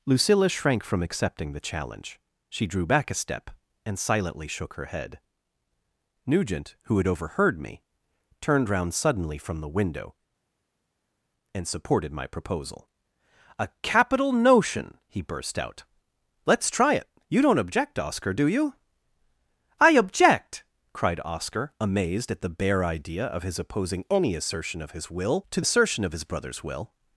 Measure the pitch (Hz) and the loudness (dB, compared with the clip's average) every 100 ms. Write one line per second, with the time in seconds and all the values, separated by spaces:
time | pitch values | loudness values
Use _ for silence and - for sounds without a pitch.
0 | - 131 - 202 190 - 147 113 - 95 | 2 2 6 4 4 2 0 0 0 -2
1 | 85 - 85 - 76 71 - 80 65 50 | -2 -2 -2 -2 -8 -6 -8 -6 -8 -10
2 | - - _ _ _ - 101 95 85 143 | -16 -18 _ _ _ -6 -2 -2 2 0
3 | - - - 64 - - _ _ - 98 | 0 -8 -6 -8 -10 -20 _ _ -8 -6
4 | - 110 87 - 76 - 76 - 69 82 | 0 0 0 -6 -10 -8 -10 -10 -8 -8
5 | 62 - _ _ _ _ _ _ _ _ | -8 -14 _ _ _ _ _ _ _ _
6 | _ _ - 170 151 80 73 _ - 104 | _ _ 0 0 0 -4 -6 _ 0 2
7 | 92 87 78 - 202 87 67 - _ _ | 2 0 -4 0 0 0 -10 -14 _ _
8 | _ _ _ _ - 143 113 98 87 - | _ _ _ _ 2 2 4 2 0 0
9 | 156 110 80 76 - 80 76 87 95 71 | 0 0 -4 -6 -6 -6 -4 0 0 -2
10 | 50 _ _ _ _ _ _ _ _ _ | -12 _ _ _ _ _ _ _ _ _
11 | _ _ _ _ _ 98 87 85 - 127 | _ _ _ _ _ -8 -6 -8 0 0
12 | 78 73 65 - - 80 69 - _ _ | 0 -8 -8 -10 -6 -6 -6 -14 _ _
13 | _ _ _ _ _ - - _ - 220 | _ _ _ _ _ -8 -8 _ 0 2
14 | 247 262 277 247 247 247 - - - - | 4 2 2 4 8 6 6 -6 -8 -16
15 | _ 98 85 69 - - 60 - - _ | _ -8 -6 -8 -6 -6 -6 -10 -20 _
16 | _ _ _ _ - 226 - - 277 269 | _ _ _ _ 2 2 2 2 4 2
17 | - _ _ 180 285 165 90 226 285 - | -2 _ _ 2 4 4 2 0 -2 -4
18 | 76 - 101 98 147 233 302 - _ _ | -6 -4 -4 2 2 2 -2 -4 _ _
19 | _ _ _ _ _ _ _ _ 320 294 | _ _ _ _ _ _ _ _ 6 8
20 | 190 - 349 131 _ - _ _ _ - | 4 6 6 6 _ -18 _ _ _ -2
21 | 95 82 80 82 - 107 139 _ 104 98 | 0 0 -6 -8 -4 -4 -6 _ 0 0
22 | 85 98 120 95 90 80 98 98 87 82 | 0 -2 -4 -6 -6 -2 0 2 0 -2
23 | 76 85 127 87 92 90 85 107 90 92 | -6 -6 -4 -4 -6 -6 -6 -4 -4 -4
24 | - 196 151 80 - 85 - 85 76 80 | 0 0 2 -2 -4 -6 -8 -10 -10 -12
25 | - 85 95 175 - - - 240 226 - | -10 -4 -2 -2 -2 -4 0 2 2 0
26 | 92 82 78 80 69 - 80 69 101 _ | -2 -4 -6 -8 -8 -10 -8 -8 -10 _
27 | _ | _